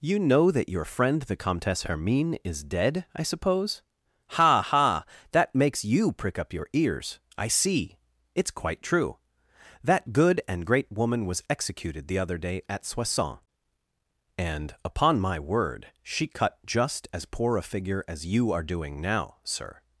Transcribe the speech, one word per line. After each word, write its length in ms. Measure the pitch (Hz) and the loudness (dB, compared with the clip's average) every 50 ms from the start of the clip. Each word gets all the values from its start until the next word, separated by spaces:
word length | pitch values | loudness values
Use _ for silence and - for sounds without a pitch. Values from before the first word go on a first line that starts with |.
| 143 | 0
You 140 | 156 196 | 0 0
know 320 | 208 190 143 127 143 165 185 | 2 4 6 6 8 6 6
that 180 | 165 127 90 | 4 2 0
your 160 | - 90 87 76 | 0 -2 -4 -4
friend 380 | - - - 123 127 147 160 | -4 0 2 2 2 2 0
the 140 | 131 - 98 | -2 -4 -6
Comtesse 480 | - - 95 90 85 - 101 90 - - | -2 0 0 0 0 0 -2 -2 -2 -2
Hermine 560 | - 85 78 80 98 123 139 156 165 160 - _ | -4 -4 -2 0 2 2 2 2 0 -2 -4 _
is 200 | 92 82 73 73 | -6 -6 -6 -6
dead, 420 | 71 92 85 95 127 156 185 175 _ _ | -4 -2 2 2 2 0 -2 -6 _ _
I 60 | - | -6
suppose? 640 | 160 - - - - 196 185 190 196 208 - - _ _ _ _ _ _ _ _ _ _ | -4 -4 -4 -2 0 0 2 2 0 -4 -6 -8 _ _ _ _ _ _ _ _ _ _
Ha, 340 | - - 165 160 139 107 92 | 2 4 6 6 6 4 2
ha, 420 | - - 143 143 127 92 78 - - - - - _ | 2 2 4 4 4 2 0 -4 -10 -20 -20 -16 _
that 220 | - 165 - - - | 2 2 2 4 4
makes 320 | 131 139 147 - - - | 4 4 4 2 -2 0
you 260 | 104 117 180 226 170 | 2 2 4 4 2
prick 280 | - - - 98 - - | 0 -2 -6 -4 -4 -4
up 140 | 80 _ - | -6 _ -6
your 140 | 82 78 - - | -8 -8 -2 0
ears, 460 | 147 165 117 76 62 - - - _ _ _ - | 0 0 2 0 -4 -8 -12 -14 _ _ _ -10
I 100 | - 104 | -8 -4
see! 520 | 117 - - - 196 190 139 87 - - _ _ _ _ _ _ _ _ | 0 0 2 2 2 2 0 -2 -4 -10 _ _ _ _ _ _ _ _
It's 160 | 165 - - | -4 -4 -2
quite 320 | - - - 82 82 - | -6 -4 -4 -4 -4 -6
true: 380 | - - 170 175 131 71 - _ _ _ _ _ _ _ _ _ - - - - - | -2 0 2 2 2 0 -4 _ _ _ _ _ _ _ _ _ -20 -20 -20 -6 2
that 280 | - 185 - - 120 | 2 2 2 2 0
good 300 | 104 135 165 180 170 - - | 4 4 6 6 4 2 0
and 180 | - 92 87 85 | -4 -4 -4 2
great 260 | 95 120 139 135 _ | 2 2 2 2 _
woman 360 | 101 104 117 117 120 117 107 | -2 0 0 2 2 0 0
was 160 | 90 90 - - - | -2 -4 -4 -2 -4
executed 560 | - - - - 78 - - 85 76 78 69 | -4 -4 -4 -8 -8 -6 -8 -8 -8 -8 -6
the 100 | 76 92 | -4 -2
other 220 | 92 92 87 90 82 | -2 -2 -2 -4 -4
day 240 | 85 87 92 92 - | -4 -4 -6 -6 -6
at 160 | - 101 101 - | -8 -8 -8 -8
Soissons. 580 | - - - 117 - - - 95 71 - - _ _ _ _ _ _ _ _ _ _ _ _ _ _ _ _ _ _ _ - | -6 -4 -4 -2 -2 0 0 -2 -2 -4 -10 _ _ _ _ _ _ _ _ _ _ _ _ _ _ _ _ _ _ _ -4
And, 340 | 90 82 78 76 76 73 - - _ | -4 -2 -2 -4 -6 -8 -10 -10 _
upon 360 | - - - 143 160 160 110 | -8 -2 2 2 4 4 4
my 200 | 95 95 90 78 | 2 0 -2 -4
word, 500 | 71 76 101 117 101 73 58 52 - - _ _ | -4 -2 0 0 0 -2 -4 -10 -16 -20 _ _
she 240 | _ - - - - | _ -10 -4 -4 -4
cut 320 | - _ - 113 104 - _ - | -4 _ 0 0 0 0 _ -12
just 420 | - - 117 120 - - - - - - | -2 0 0 0 0 -2 -10 -12 -10 -10
as 120 | 90 - | -10 -10
poor 320 | _ - - 117 120 120 | _ -4 -2 0 0 0
a 40 | 98 | 0
figure 420 | - - - 101 95 92 98 95 - | -2 -4 -6 -6 -2 -2 -2 -2 -4
as 180 | - 85 73 80 | -6 -8 -8 -4
you 260 | 85 101 120 123 110 | 0 2 2 2 2
are 120 | 82 85 80 | 0 -2 -2
doing 380 | 78 90 85 78 71 71 73 | -2 -4 -4 -4 -6 -6 -6
now, 340 | 80 95 110 104 73 - - _ _ | -2 -2 -2 -2 -2 -4 -10 _ _
sir. 380 | - - - - - - - _ _ _ _ | -8 -8 -8 -8 -12 -14 -18 _ _ _ _